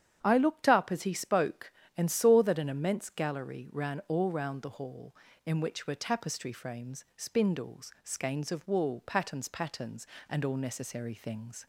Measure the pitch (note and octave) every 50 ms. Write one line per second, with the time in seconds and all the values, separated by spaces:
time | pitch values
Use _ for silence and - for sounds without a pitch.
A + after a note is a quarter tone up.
0 | _ _ _ _ - G3+ A#3 B3+ C4+ D#4 D#4 _ - C#4+ B3+ G3 F3+ - F#3 E3+
1 | - G3 E3+ - - _ G#3 F#3 D3+ - - _ - - _ - - _ _ -
2 | E3+ E3 - - - A#3 A3+ A3+ A3 G3+ E3+ D#3 D3+ C#3 C3+ C#3+ D3+ F#3 G#3 A3+
3 | - - _ - D#3 D3+ C#3+ C#3 C3 C3 C3 C3+ B2+ C#3+ - C#3+ D3 C#3+ C#3 C#3
4 | - - D#3+ E3 F#3 F#3+ E3+ D#3 C#3 C#3 C#3 C3+ B2+ C#3 - - C#3 B2+ C3 C3
5 | A#2+ B2+ _ - - - - _ _ E3 D#3+ D#3+ D#3 - - - - - C#3+ -
6 | - - A#3 A#3 - D#3 - - - B2+ A#2 - - B2+ A#2+ A#2+ A#2+ B2+ C3 -
7 | - _ _ - - - _ A#3 G#3+ G3 E3+ C#3 B2 - - - - - - _
8 | _ - - - - C3 C3+ D3 C#3+ - F3+ D3+ - - G3 F#3 E3 C#3 B2 A#2+
9 | _ - - G3 E3+ - - C3+ B2+ - - - E3+ D#3 - - B2+ A2 A2 A2+
10 | - - - - - - - D3 C#3 C#3 C3+ C3+ C3+ B2+ - - B2+ - - B2
11 | A#2+ A#2 A2 - - A#2 A2 A2 A2+ A#2 A#2 - -